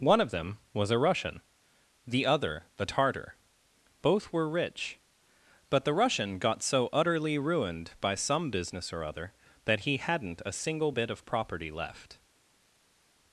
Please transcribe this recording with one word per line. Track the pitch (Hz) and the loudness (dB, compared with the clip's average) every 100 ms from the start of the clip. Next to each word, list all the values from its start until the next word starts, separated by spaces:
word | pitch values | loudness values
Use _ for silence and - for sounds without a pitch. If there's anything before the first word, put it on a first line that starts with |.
One | 135 220 | 6 6
of | 156 | 4
them | 92 85 104 _ | -2 -4 -8 _
was | 104 101 | -2 2
a | 117 | 4
Russian, | 156 185 - - _ _ _ _ _ _ - | 4 2 -2 -8 _ _ _ _ _ _ -2
the | 131 | 0
other | 131 147 104 76 - - | 4 2 0 -4 -12 -6
the | |
Tartar; | 101 - 135 - - - _ _ _ _ _ _ | -2 2 2 0 -10 -18 _ _ _ _ _ _
both | 139 202 - | 2 2 0
were | 165 156 | -2 0
rich. | 170 139 - - - _ _ _ _ _ _ _ | -2 -4 -6 -10 -10 _ _ _ _ _ _ _
But | 135 | 0
the | 147 | 2
Russian | 151 247 - 101 92 | 2 2 2 -2 2
got | 113 110 | 0 2
so | - 135 120 | 2 2 2
utterly | 139 170 165 156 147 | 2 2 2 0 0
ruined | 143 175 98 82 82 - | 0 0 0 -4 -8 -4
by | 101 | -2
some | 98 - 147 165 | -2 0 0 0
business | 98 87 92 - | -2 -4 -6 -8
or | 85 | -6
other | 78 78 82 _ - _ | -6 -6 -10 _ -20 _
that | - 107 | -2 0
he | 147 135 | 0 -2
hadn't | - 170 98 85 | 0 -2 -2 -6
a | 104 | -8
single | - 165 160 156 | -6 -4 -2 -2
bit | 123 113 | 0 -2
of | 107 | -6
property | - 117 110 87 80 | -4 -4 -2 -6 -8
left. | 78 76 - - - _ _ _ _ _ _ _ _ _ _ _ | -6 -8 -10 -20 -20 _ _ _ _ _ _ _ _ _ _ _